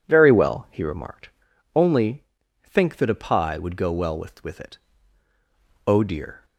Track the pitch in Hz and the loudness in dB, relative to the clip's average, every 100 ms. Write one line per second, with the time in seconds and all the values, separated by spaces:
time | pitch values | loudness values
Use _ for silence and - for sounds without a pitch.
0 | - 160 151 107 71 57 - - 78 80 | 2 6 6 6 2 -4 -12 -10 -8 -8
1 | - - - _ _ _ _ 156 175 139 | -14 -18 -20 _ _ _ _ 0 2 2
2 | 107 135 _ _ _ _ _ - 175 - | 0 -4 _ _ _ _ _ -2 -2 -2
3 | 120 107 - 107 80 78 87 90 92 85 | -4 -4 -2 -2 -2 -6 -8 -6 -4 -4
4 | 85 80 90 - - - - - _ _ | -6 -6 -12 -14 -16 -16 -20 -20 _ _
5 | _ _ _ _ _ _ _ _ - 104 | _ _ _ _ _ _ _ _ 0 0
6 | 104 78 - - _ | 0 -6 -12 -18 _